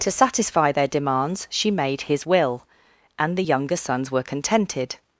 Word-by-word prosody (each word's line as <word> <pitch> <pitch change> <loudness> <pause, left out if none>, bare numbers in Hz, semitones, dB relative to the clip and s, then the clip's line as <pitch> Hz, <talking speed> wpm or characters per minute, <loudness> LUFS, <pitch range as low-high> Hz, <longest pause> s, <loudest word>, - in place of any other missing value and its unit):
To 200 - +2
satisfy 215 - +3
their 140 -1 +1
demands 140 +4 -1
she 215 - +1
made 140 -8 -1
his 145 0 -2
will, 155 -9 +2 0.5
and 155 +4 0
the 190 - +1
younger 160 -1 0
sons 130 -3 -3
were 130 -1 +1
contented. 145 - -1
150 Hz, 160 wpm, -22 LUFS, 135-185 Hz, 0.5 s, satisfy